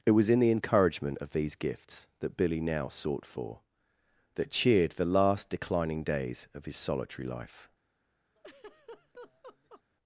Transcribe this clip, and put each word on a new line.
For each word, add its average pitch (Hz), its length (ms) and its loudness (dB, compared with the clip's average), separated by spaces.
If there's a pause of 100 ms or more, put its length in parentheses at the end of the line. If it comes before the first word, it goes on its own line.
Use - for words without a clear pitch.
It 113 60 6
was 107 180 6
in 120 100 6
the 117 120 6
encouragement 92 680 2
of 73 120 -10
these 76 240 -2
gifts - 520 -8 (120)
that - 180 -8
Billy 82 220 0
now 80 280 -2
sought - 380 -4
for 57 360 -12 (720)
that - 160 -4
cheered 98 400 4
the 87 140 -2
last 98 440 2
declining 82 540 -4
days 67 500 -6
of 71 120 -16
his 76 100 -10
solitary 65 520 -4
life. 60 420 -12 (2250)